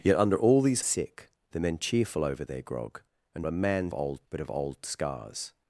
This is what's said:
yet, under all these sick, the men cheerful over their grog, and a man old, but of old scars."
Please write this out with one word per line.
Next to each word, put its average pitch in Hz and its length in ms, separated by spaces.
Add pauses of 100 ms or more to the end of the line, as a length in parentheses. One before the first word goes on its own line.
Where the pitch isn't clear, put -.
yet, 92 140
under 101 200
all 131 240
these 131 200
sick, - 480 (220)
the 82 80
men 82 180
cheerful 107 460
over 69 200
their 65 180
grog, 58 400 (320)
and 82 120
a 80 60
man 95 420
old, 71 340
but 76 120
of 73 100
old 71 340
scars." 64 680 (160)